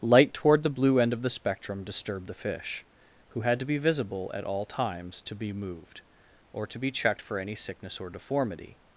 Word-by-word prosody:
Light 125 +4 +9
toward 150 -1 +6
the 155 - +4
blue 135 -1 +5
end 120 0 +5
of 120 - -4
the 130 - +1
spectrum 100 -4 -3
disturbed 100 -1 -4
the - - -8
fish, - - -5 0.5
who 120 - -5
had 120 +1 +3
to 130 - -4
be 150 +2 +1
visible 130 -12 0
at 100 - -5
all 100 +1 -2
times, 90 -7 -4
to 105 - -7
be 105 0 -5
moved, 95 -5 -9 0.5
or 105 - -4
to - - -9
be 135 +2 0
checked 135 - +2
for 100 -3 -5
any 105 +3 -6
sickness - - -4
or - - -8
deformity. 135 -5 -3
115 Hz, 205 wpm, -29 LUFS, 100-135 Hz, 0.5 s, Light